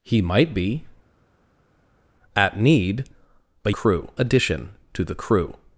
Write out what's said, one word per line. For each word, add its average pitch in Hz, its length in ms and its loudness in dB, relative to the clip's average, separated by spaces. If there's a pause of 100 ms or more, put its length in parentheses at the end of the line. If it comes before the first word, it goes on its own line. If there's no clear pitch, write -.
He 113 180 2
might 107 320 0
be, 101 320 -4 (1500)
at 101 240 0
need, 117 500 2 (560)
a 104 60 0
crew 101 500 0
addition 120 520 0 (220)
to 95 100 -4
the 82 120 -6
crew. 92 400 -2 (220)